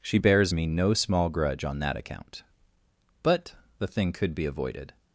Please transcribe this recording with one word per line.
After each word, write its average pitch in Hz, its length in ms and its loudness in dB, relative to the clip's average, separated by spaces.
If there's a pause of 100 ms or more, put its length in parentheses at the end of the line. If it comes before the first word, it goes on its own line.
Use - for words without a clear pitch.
She - 160 0
bears 98 400 6
me 80 140 0
no 87 280 2
small 87 360 0
grudge 76 340 -2
on 71 160 -4
that 71 160 -4
account; - 460 -12 (800)
but 175 320 0 (240)
the 98 100 -4
thing 92 240 0
could 85 220 -2
be 78 120 -4
avoided. 67 460 -6 (220)